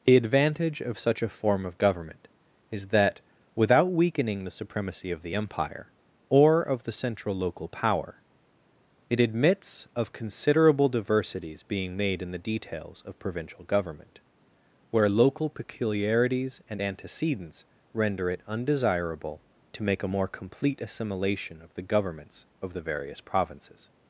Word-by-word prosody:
The 130 0 +10
advantage 150 +7 +2
of 120 -4 -5
such 115 +3 0
a 115 - 0
form 100 0 0
of 90 -1 -8
government 90 -6 0 0.4
is 100 -3 -7
that, 100 0 +4 0.3
without 125 +11 +6
weakening 145 - +1
the 90 - -9
supremacy 95 -3 -6
of 85 -3 -5
the 85 +2 -6
empire 105 -1 -4 0.4
or 155 +5 +8
of 135 -6 -2
the 115 - -5
central 110 -4 -4
local 90 -2 -4
power, - - -2 0.9
it 120 0 +1
admits 135 - +2
of 120 -2 -3
considerable 145 +6 +4
diversities 105 - -1
being 95 -2 -4
made 100 -3 0
in 90 0 -7
the 90 - -5
details 110 +5 -7
of - - -15
provincial - - -8
government, 95 -7 -3 0.7
where 105 -2 +4
local 135 +8 +4
peculiarities 120 +2 -1
and 105 -2 -5
antecedents 100 - -4 0.3
render 100 -5 0
it 90 - -5
undesirable 110 - -1 0.3
to - - -10
make 100 -1 0
a 95 0 -3
more 95 -1 0
complete 135 +9 -4
assimilation 95 -5 -4
of 85 - -24
the 90 - -9
Governments 90 -6 -3 0.2
of 95 -1 -8
the 90 - -6
various - - -6
provinces. - - -4
105 Hz, 140 wpm, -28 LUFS, 95-125 Hz, 0.9 s, The